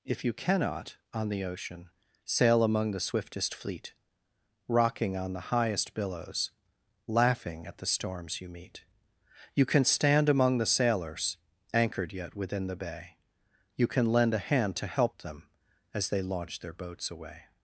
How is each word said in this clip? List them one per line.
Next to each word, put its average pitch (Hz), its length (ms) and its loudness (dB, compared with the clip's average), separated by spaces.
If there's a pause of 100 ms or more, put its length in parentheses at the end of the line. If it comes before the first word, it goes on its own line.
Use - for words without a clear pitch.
If - 220 -2
you 117 80 2
cannot 117 640 0 (160)
on 110 160 0
the 98 140 0
ocean 90 480 -8 (340)
Sail 117 380 6
among 110 280 2
the 95 180 -4
swiftest - 480 -4
fleet, - 380 -8 (760)
Rocking 117 500 2
on 92 160 -4
the 90 180 -8
highest 117 420 0
billows, 90 580 -6 (540)
Laughing 110 600 0
at 87 140 -12
the 92 60 -10
storms 90 540 -4
you 92 80 -10
meet; 87 380 -14 (680)
You 135 100 6
can 139 180 4
stand 147 460 4
among 131 280 4
the 113 80 2
sailors, 95 720 0 (380)
Anchored 113 400 0
yet 90 200 -8
within 95 340 -4
the 92 100 -4
bay, 82 400 -10 (580)
You 120 120 2
can 120 180 2
lend 117 280 4
a 104 40 0
hand 107 400 0
to 98 100 -6
help - 340 0
them 76 280 -12 (440)
As 101 140 -2
they 98 140 0
launch 92 380 -6
their 85 140 -10
boats 87 380 -10
away. 80 360 -14 (160)